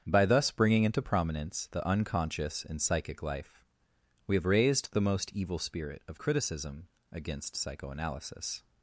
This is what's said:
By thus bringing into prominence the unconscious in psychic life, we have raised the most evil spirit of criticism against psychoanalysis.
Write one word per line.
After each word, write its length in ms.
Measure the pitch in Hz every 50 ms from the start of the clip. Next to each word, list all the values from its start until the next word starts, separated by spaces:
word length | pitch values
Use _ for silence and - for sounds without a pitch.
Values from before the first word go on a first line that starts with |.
| _
By 180 | - - 101 101
thus 240 | 92 120 139 - -
bringing 340 | - - 113 110 110 110 110
into 180 | 107 - 143
prominence 640 | - - - 92 82 82 78 76 76 87 - - - -
the 140 | - 87 -
unconscious 760 | 82 95 104 107 - - 87 80 80 - - 76 76 - - -
in 140 | - 80 78
psychic 420 | - - 87 80 - - 73 -
life, 420 | - 76 71 71 71 - _ - _ _ _ _ _ _ _ _ _ _ _ _ _
we 100 | - 98
have 100 | 92 78
raised 480 | 92 98 107 120 139 139 - - - -
the 80 | 107
most 300 | 101 101 98 98 - - -
evil 260 | 104 95 85 87 80
spirit 420 | - - - 85 78 73 69 - _
of 120 | - 82
criticism 720 | - - 147 151 143 - - 82 73 73 73 69 76 87 _ _ _ _ _
against 460 | - 85 73 85 76 69 - - -
psychoanalysis. 1040 | - - - 69 - - 69 69 71 80 80 67 71 - - - - - - - - _ _ _ _